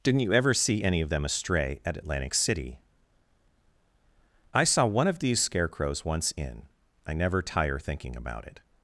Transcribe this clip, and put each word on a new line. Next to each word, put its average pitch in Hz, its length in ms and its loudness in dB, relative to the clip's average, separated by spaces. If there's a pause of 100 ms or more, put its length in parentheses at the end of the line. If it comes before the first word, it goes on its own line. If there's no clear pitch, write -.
Didn't 135 180 4
you 101 120 2
ever 127 200 4
see 107 300 0
any 92 200 2
of 78 80 -2
them 76 160 0
astray 73 600 -2
at 80 120 -4
Atlantic 69 360 -6
City? 67 460 -2 (1700)
I 131 100 4
saw 156 220 4
one 117 220 2
of 180 120 0
these 123 220 2
scarecrows 80 640 -2
once 80 320 -2
in 64 260 -8 (440)
I 76 60 -6
never 90 280 2
tire 73 380 0
thinking 65 400 -8
about 60 300 -10
it. - 140 -18 (220)